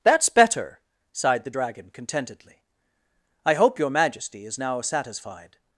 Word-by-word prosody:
"That's 320 0 +6
better," 235 - +4 0.3
sighed 130 -3 0
the 135 - -11
Dragon, 125 -8 -7
contentedly. 125 -3 -9 0.8
"I 155 - +4
hope 245 +7 +3
your 145 -2 0
Majesty 145 -9 -1
is 110 0 -8
now 130 -2 -5
satisfied." 125 -3 -7
135 Hz, 135 wpm, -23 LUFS, 120-160 Hz, 0.8 s, That's